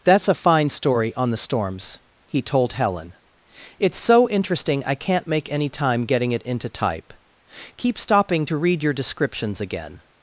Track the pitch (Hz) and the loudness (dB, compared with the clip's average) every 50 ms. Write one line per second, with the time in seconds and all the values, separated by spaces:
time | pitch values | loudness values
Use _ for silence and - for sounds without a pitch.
0 | _ 180 185 202 - - 170 - - 175 165 156 151 143 - - - 147 127 117 | _ 6 6 6 6 2 0 2 4 4 4 4 2 0 -4 -2 0 2 2 2
1 | 113 110 - 123 127 120 113 110 - - 139 117 104 95 95 92 - - - - | 0 0 -2 -2 -2 0 0 -2 -4 -4 -2 -2 -2 -4 -6 -8 -10 -14 -14 -16
2 | _ _ _ _ _ _ - 139 120 - - 131 123 117 - 139 127 104 90 85 | _ _ _ _ _ _ -4 -4 -2 0 2 2 2 0 0 -2 -2 -2 -2 -4
3 | 82 87 - _ _ _ _ _ _ _ - - - - - _ 208 180 - - | -10 -14 -18 _ _ _ _ _ _ _ -20 -20 -20 -20 -4 _ -2 -2 -2 -2
4 | - - 233 240 247 233 208 196 190 - 180 - - - 143 139 - - 139 - | 2 6 6 6 6 4 2 -2 0 0 -2 -2 0 -2 -2 -2 -2 -4 -4 -4
5 | - - 185 180 - 160 156 156 - - 147 147 147 139 - - 151 131 123 120 | -2 -2 -2 -2 0 -2 -2 -2 -2 -4 -4 -2 -2 -4 -2 -2 0 0 0 0
6 | 120 113 135 120 123 123 120 113 - 123 123 113 - 117 - - 113 92 82 82 | 0 0 0 0 2 0 -2 -2 -2 -4 -6 -4 -6 -8 -4 -2 -2 -2 -2 -4
7 | _ _ - _ _ _ _ _ _ _ - - - - _ - - 247 226 - | _ _ -20 _ _ _ _ _ _ _ -20 -20 -20 -20 _ -4 -2 -2 -2 -4
8 | - - 220 202 202 - 180 160 151 - 165 143 165 175 180 156 147 151 139 135 | 0 2 2 2 4 2 0 0 0 0 -2 0 2 2 2 2 0 -2 0 -2
9 | 131 - - - 151 - - - 117 107 101 - 104 92 - 85 80 76 78 - | -4 -6 -2 -2 -2 -2 -2 -6 -6 -4 -4 -4 -6 -6 -6 -8 -8 -10 -16 -18
10 | _ _ _ _ | _ _ _ _